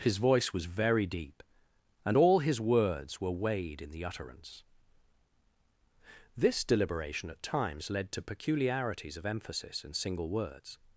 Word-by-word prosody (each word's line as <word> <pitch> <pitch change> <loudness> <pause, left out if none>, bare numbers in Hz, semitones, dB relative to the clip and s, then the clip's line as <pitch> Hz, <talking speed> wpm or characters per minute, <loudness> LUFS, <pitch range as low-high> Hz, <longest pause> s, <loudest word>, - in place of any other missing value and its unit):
His 120 -6 +2
voice 125 0 +4
was 90 -3 -2
very 110 +5 +2
deep, 80 -6 -8 0.6
and 105 - +4
all 185 +3 +9
his 150 -6 +1
words 100 - +2
were 95 -2 -2
weighed 90 -6 -3
in 75 - -12
the 80 +3 -9
utterance. 65 -8 -11 1.7
This - - +4
deliberation 80 -3 0
at - - -15
times 75 +5 -3
led 100 0 -3
to - - -4
peculiarities 125 - -2
of 85 - -10
emphasis 105 +1 -5
in 75 - -15
single 85 -1 -2
words. 110 +4 -6
100 Hz, 140 wpm, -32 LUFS, 80-115 Hz, 1.7 s, all